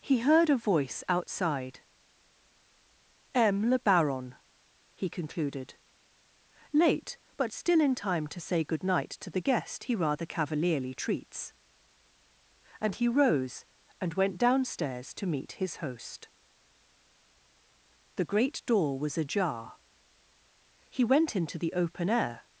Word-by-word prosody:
He 265 -5 +3
heard 315 +5 +6
a 285 - +6
voice 170 - 0
outside. 165 -7 -1 1.5
"M. 220 -2 +4
le 255 - +5
Baron," 145 - +2 0.6
he 185 - -3
concluded. 150 -5 -5 1.0
"Late, 320 +3 +3 0.2
but - - -1
still 345 -2 +3
in 285 -4 +4
time 185 -9 -1
to 175 - -9
say 165 0 0
good 160 +2 -4
night 185 -1 +1
to - - -8
the 185 - -3
guest 260 -4 0
he 245 - -1
rather 160 -3 0
cavalierly 155 -4 -1
treats." - - -4 1.3
And 215 -3 0
he 240 - +1
rose 235 - +2 0.4
and 175 -2 -3
went 190 -2 +1
downstairs 180 - +1
to 200 - -5
meet 150 +2 -5
his 185 -3 -2
host. 125 -4 -9 1.9
The - - 0
great 245 +10 0
door 165 - +2
was 150 +3 -3
ajar. 150 - -2 1.1
He 255 - +1
went 275 +3 +4
into 165 -3 -2
the 165 +2 -2
open 175 0 -1
air. 220 - 0
180 Hz, 125 wpm, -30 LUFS, 150-235 Hz, 1.9 s, heard